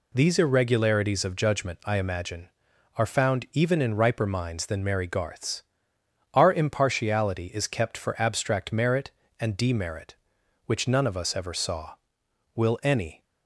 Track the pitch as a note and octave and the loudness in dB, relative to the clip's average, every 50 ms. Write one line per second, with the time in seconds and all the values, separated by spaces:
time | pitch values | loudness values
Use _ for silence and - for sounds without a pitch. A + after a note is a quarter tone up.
0 | _ _ - B2 C#3+ F3 E3+ - F3 C#3+ C3 B2+ B2+ A#2 B2 A2+ A2 A2 G#2+ G#2+ | _ _ 2 4 4 4 6 4 4 4 4 4 4 4 2 4 4 4 4 4
1 | G2+ G#2 G2+ F#2 - F#2+ F#2 - A2 G#2+ G#2+ - - F#2 E2+ _ - G#2 G#2 G2+ | 2 0 0 -2 -2 -4 -2 0 2 2 2 0 -4 -8 -10 _ -6 -2 -2 -2
2 | F#2+ F#2+ F2+ F2 F2 - F2+ E2+ E2+ _ _ _ _ _ _ _ _ _ _ - | 0 -2 -4 -6 -6 -8 -10 -12 -14 _ _ _ _ _ _ _ _ _ _ -2
3 | A2+ - - C#3+ C3 C3 C3 B2+ - _ - C#3 E3+ E3 F3+ D#3+ C3+ A#2 G#2+ G#2 | -2 0 2 2 2 2 0 -2 -4 _ 0 0 2 2 2 0 2 0 2 2
4 | A2+ A#2+ B2 - A2 G2+ G2 F#2 F2 E2+ E2+ E2 - - G#2+ G2 G2 G2 G2 F#2+ | 2 2 2 0 -2 -2 -2 -4 -4 -6 -8 -8 -6 -4 -4 -2 0 0 0 -2
5 | F2+ F2 - G2 E2+ D#2 - - - - - - _ _ _ _ _ _ _ _ | -2 -2 -4 -4 -4 -4 -10 -10 -8 -8 -8 -8 _ _ _ _ _ _ _ _
6 | _ _ _ _ _ _ - C3 D#3 F#3 F#3+ F3+ D3+ C#3+ - - C#3 C3+ - - | _ _ _ _ _ _ 4 6 6 6 6 4 0 -2 2 2 2 2 2 0
7 | A#2 G#2+ G#2+ A2 A2 G2+ F2+ F2 F2 F2+ - G#2+ G2+ - - - A2+ - - - | 0 0 0 0 0 0 -2 -6 -10 -8 -6 -6 -6 -6 -2 -4 -4 -4 -4 -8
8 | - - - - A2+ A2+ G#2+ - - - A2 G2 - - A2+ G#2+ A#2 B2 B2+ C3+ | -6 -6 -2 0 -2 0 0 -2 -4 -2 -4 -4 -2 -4 -2 0 0 0 0 -2
9 | C#3 - _ _ _ _ _ _ A#2+ A2+ G2+ F#2 A#2+ B2+ B2 G#2+ F2+ E2 D#2+ D#2 | -4 -8 _ _ _ _ _ _ -4 -4 -2 0 0 0 0 0 -2 -4 -6 -10
10 | - - - _ _ _ _ _ _ _ _ _ _ - A2+ - - B2 B2 - | -14 -18 -20 _ _ _ _ _ _ _ _ _ _ -4 -4 -2 0 0 2 2
11 | - A#2 F2+ F#2 E2+ - - G2 F2+ F2+ E2 - - - F2 D#2+ D#2 D#2 - _ | 2 0 -2 -2 -4 -4 -4 -4 -6 -6 -6 -6 -4 -4 -6 -6 -8 -14 -18 _
12 | _ _ _ _ _ _ _ _ _ _ _ A#2 A2+ A2+ A#2 - - C#3 C#3+ A#2 | _ _ _ _ _ _ _ _ _ _ _ 0 2 2 0 0 0 0 0 0
13 | F2 D#2 - _ _ _ _ _ _ | -2 -4 -10 _ _ _ _ _ _